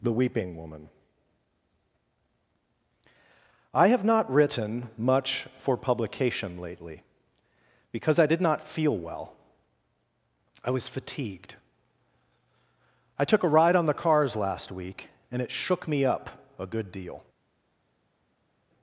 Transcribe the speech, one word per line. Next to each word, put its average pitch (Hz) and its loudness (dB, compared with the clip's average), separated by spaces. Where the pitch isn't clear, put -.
The 117 2
Weeping 110 0
Woman. 78 -14
I 147 6
have 220 4
not 220 2
written 123 2
much 131 0
for 127 0
publication 113 -2
lately, 85 -12
because 147 2
I 160 8
did 160 2
not 160 0
feel 151 0
well, 80 -10
I 127 -2
was 131 -2
fatigued. 107 -10
I 143 2
took 202 4
a 175 2
ride 160 6
on 170 4
the 151 2
cars 151 2
last 98 -4
week 92 -10
and 123 -2
it 120 -4
shook - -2
me 143 0
up 123 0
a 95 -6
good 101 -6
deal. 87 -12